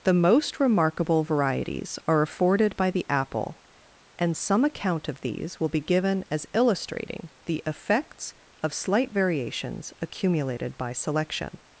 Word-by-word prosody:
"The 185 - +5
most 180 - +4
remarkable 165 - +3
varieties 145 -4 -1
are 160 -2 +5
afforded 190 +7 +3
by 185 -1 +2
the 185 -1 -2
apple, 135 -1 -2 0.6
and 170 -1 +1
some 205 - +3
account 185 - -2
of 140 -3 -6
these 165 - -6
will 160 - 0
be 155 - 0
given 185 +5 +1
as 150 -1 -3
illustrating 220 -7 0 0.2
the 160 -2 -3
effects 205 - -2 0.3
of 155 -1 -1
slight 220 - +1
variations 180 - -2
accumulated 150 -10 -2
by 125 -1 -5
selection. 155 +4 -3
170 Hz, 135 wpm, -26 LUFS, 155-195 Hz, 0.6 s, The